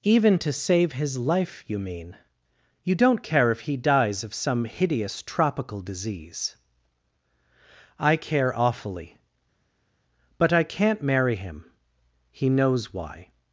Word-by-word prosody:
"Even 215 -3 +5
to 155 -3 -2
save 175 +3 +2
his 135 -1 -3
life, 170 +8 -1
you 105 - -4
mean. 90 -3 -9 0.7
You 185 - +1
don't 245 +2 +4
care 140 -6 +3
if 115 0 -4
he 145 +2 -4
dies 120 -7 +2
of 110 -1 -11
some 120 -1 -1
hideous 120 - -2
tropical 105 - -2
disease." 95 -3 -7 1.4
"I 150 +2 +4
care 140 -6 -1
awfully. 105 -8 -3 1.2
But 165 0 +3
I 170 -1 +5
can't 210 +6 0
marry 130 -4 +2
him. 85 -5 -13 0.6
He 135 - -1
knows 130 -3 +2
why." 80 -10 -11
130 Hz, 130 wpm, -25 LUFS, 105-160 Hz, 1.4 s, Even